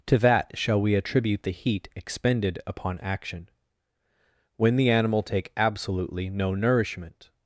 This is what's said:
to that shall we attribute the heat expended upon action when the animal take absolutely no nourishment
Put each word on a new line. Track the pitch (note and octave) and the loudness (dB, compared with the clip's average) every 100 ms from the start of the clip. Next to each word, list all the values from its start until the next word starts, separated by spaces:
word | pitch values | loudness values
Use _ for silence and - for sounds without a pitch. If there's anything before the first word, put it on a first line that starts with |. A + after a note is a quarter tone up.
to | - B2 | 2 4
that | A#2+ A2+ - - | 6 4 0 -6
shall | - G#2 | 0 2
we | G#2 | 4
attribute | G2+ - C3+ A2+ G2+ | 2 2 0 0 -2
the | - | -4
heat | F2+ B2+ G2+ - | -4 -2 -2 -6
expended | - - - B2 B2 G2 F2 - | -16 -12 -2 0 0 -2 -4 -10
upon | - F#2 F2+ | -8 -8 -6
action | F#2+ G2 - F2 F2+ _ _ _ _ _ _ _ _ _ _ - | -6 -8 -8 -14 -16 _ _ _ _ _ _ _ _ _ _ 0
when | A2+ | 2
the | B2 B2+ | 4 4
animal | A2+ A2 A2 | 4 4 0
take | - G2 - - | 0 -4 -4 -2
absolutely | A2 G#2 - F#2 - F2+ F#2 | -2 -2 -4 -4 -4 -6 -6
no | G2 F#2+ | -2 -2
nourishment | F#2+ A2+ B2+ G#2 - E2 _ - _ | 0 2 2 0 -6 -14 _ -20 _